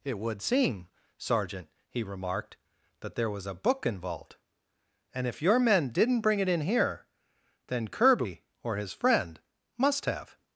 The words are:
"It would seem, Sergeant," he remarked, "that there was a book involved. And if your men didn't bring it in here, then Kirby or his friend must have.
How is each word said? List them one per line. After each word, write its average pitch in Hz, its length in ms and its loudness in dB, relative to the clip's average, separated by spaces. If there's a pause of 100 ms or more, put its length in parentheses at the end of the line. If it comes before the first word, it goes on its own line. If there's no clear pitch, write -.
"It 123 140 -4
would 107 240 -4
seem, 147 460 0 (300)
Sergeant," 98 520 -2 (200)
he 120 140 -4
remarked, 95 540 -4 (440)
"that 107 140 -8
there 117 140 0
was 101 160 -6
a 95 80 -4
book 240 320 0
involved. 90 500 -4 (800)
And 127 140 -2
if 117 140 -4
your 196 180 4
men 202 300 4
didn't 220 320 2
bring 214 180 2
it 190 100 0
in 175 120 0
here, 156 460 0 (600)
then 117 200 -2
Kirby 170 560 2 (200)
or 110 140 -2
his 104 160 -4
friend 117 460 0 (380)
must 269 280 0
have. 82 300 -4 (200)